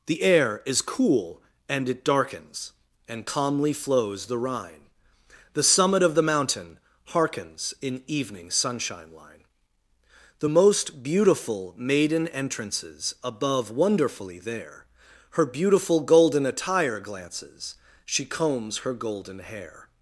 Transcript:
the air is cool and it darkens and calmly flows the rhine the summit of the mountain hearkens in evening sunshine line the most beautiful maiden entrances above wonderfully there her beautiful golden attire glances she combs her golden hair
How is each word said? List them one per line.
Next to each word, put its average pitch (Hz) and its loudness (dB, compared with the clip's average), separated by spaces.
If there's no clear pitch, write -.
the 165 -2
air 151 4
is 131 0
cool 127 0
and 139 -2
it 127 -4
darkens - -2
and 113 -12
calmly 143 0
flows 104 -2
the 120 -4
rhine 107 -8
the 147 0
summit 190 4
of 160 4
the 160 6
mountain 131 -2
hearkens 104 -4
in 127 -6
evening 101 -6
sunshine 90 -6
line 76 -20
the 151 0
most 165 4
beautiful 127 2
maiden 147 2
entrances 107 -8
above 123 -2
wonderfully 127 0
there 92 -12
her 160 2
beautiful 170 2
golden 151 6
attire 135 -2
glances 95 -14
she - -4
combs 127 -2
her 131 -4
golden 101 -8
hair 95 -16